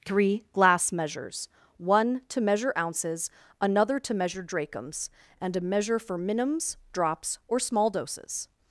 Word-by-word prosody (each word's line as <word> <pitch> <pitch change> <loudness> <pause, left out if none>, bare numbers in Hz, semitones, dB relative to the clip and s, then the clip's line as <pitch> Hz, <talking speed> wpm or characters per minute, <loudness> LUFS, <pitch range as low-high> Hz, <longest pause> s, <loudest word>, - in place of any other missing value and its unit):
Three 200 +2 +2
glass 185 -2 +7
measures, 155 -4 -5 0.3
one 220 +8 +3
to 255 - -1
measure 210 +5 +2
ounces, 165 0 -1 0.3
another 205 +7 +3
to 240 - -4
measure 185 -2 -2
drachms, 155 -4 -5 0.3
and 185 0 -4
a 185 - 0
measure 205 +5 +1
for 195 -5 -6
minims, 245 - -1
drops, 160 -3 -1
or 240 +2 +1
small 225 -3 +2
doses. 190 - -5
195 Hz, 140 wpm, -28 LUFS, 175-225 Hz, 0.3 s, glass